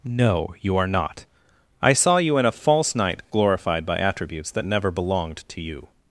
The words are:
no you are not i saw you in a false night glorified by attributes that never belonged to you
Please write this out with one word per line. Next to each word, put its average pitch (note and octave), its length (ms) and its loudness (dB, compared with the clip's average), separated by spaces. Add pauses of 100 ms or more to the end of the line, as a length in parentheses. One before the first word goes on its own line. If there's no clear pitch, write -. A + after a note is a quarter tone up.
no A#2+ 580 0
you F#2+ 160 0
are F#2 100 2
not F#2 380 -4 (560)
i C3+ 120 6
saw F3+ 240 2
you D#3+ 200 2
in B2+ 80 2
a A2+ 60 4
false D3+ 440 0
night G2 260 -2 (100)
glorified F#2 540 2
by E2+ 120 -2
attributes E2 540 -4
that G#2+ 140 -4
never G2 260 0
belonged F2 580 -4
to - 120 -12
you D#2+ 280 -12 (200)